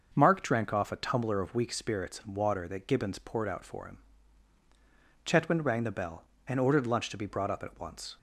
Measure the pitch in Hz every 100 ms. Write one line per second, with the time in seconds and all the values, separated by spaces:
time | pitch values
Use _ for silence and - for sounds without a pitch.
0 | _ - 151 190 - 120 104 104 101 92
1 | - 127 110 101 90 120 120 - - 101
2 | 87 - 107 98 104 98 85 95 - 127
3 | 104 92 - 113 107 87 - - 92 92
4 | - - _ - _ _ _ _ _ _
5 | _ _ - 170 156 165 143 113 113 104
6 | 87 82 - _ - 127 131 147 120 117
7 | - 104 101 - 101 92 - - 82 -
8 | - -